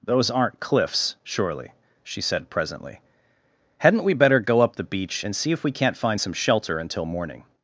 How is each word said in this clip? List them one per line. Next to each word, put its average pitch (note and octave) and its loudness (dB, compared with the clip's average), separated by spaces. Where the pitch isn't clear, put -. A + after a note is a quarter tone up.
"Those B2 2
aren't B2 0
cliffs, - 0
surely," D#2+ -4
she - -10
said E2+ -4
presently. D#2 -6
"Hadn't F#3+ 4
we F#3+ 2
better C3+ 6
go A#2 4
up A#2 2
the - -6
beach F#2+ -6
and G2+ -4
see - -2
if D#3+ -2
we D3+ 0
can't C3 -2
find A2 -2
some F2+ -6
shelter F#2 0
until E2 -6
morning? E2 -6